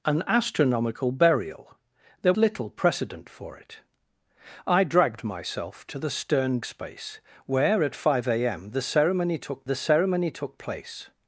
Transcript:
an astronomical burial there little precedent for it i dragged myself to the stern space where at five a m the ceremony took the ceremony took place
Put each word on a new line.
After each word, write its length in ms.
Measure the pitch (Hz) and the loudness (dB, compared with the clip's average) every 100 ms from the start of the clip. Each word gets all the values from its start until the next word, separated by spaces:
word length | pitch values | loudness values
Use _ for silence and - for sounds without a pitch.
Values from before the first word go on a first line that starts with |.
an 200 | - 147 | 0 0
astronomical 840 | - 226 - - 139 120 117 - 127 | 2 0 0 2 2 2 -2 -2 -4
burial 640 | 131 170 135 82 73 - - _ _ _ _ | 4 4 4 -2 -10 -18 -20 _ _ _ _
there 100 | 185 185 | 0 4
little 320 | 220 214 107 | 0 0 -8
precedent 640 | - 175 - - - - | 0 0 0 -6 -8 -16
for 260 | - 87 - | -14 -14 -14
it 220 | - - _ _ _ _ _ _ - - - | -20 -20 _ _ _ _ _ _ -20 -12 2
i 180 | 185 | 2
dragged 400 | 180 170 143 107 | 4 4 4 0
myself 640 | 107 92 - - 87 - - | -6 -6 -8 -8 -8 -12 -12
to 120 | 139 | -8
the 120 | 147 | -6
stern 500 | - - 143 131 123 | -6 0 0 2 -2
space 540 | - - - - - - _ - - | -4 -12 -12 -12 -16 -16 _ -20 -2
where 360 | 131 151 208 | 0 2 2
at 140 | 147 - | 0 2
five 320 | 156 131 120 | 2 2 2
a 180 | 117 120 | 0 0
m 240 | 85 98 | -2 -6
the 120 | 127 | -6
ceremony 540 | - 156 156 185 175 165 | 0 2 2 2 -2 -2
took 300 | - 131 | -6 -8
the 120 | - 131 | -4 -4
ceremony 540 | - 156 190 180 175 | 2 2 2 0 -2
took 300 | - 139 _ | -4 -10 _
place 540 | - 85 - - - _ | -8 -8 -10 -18 -20 _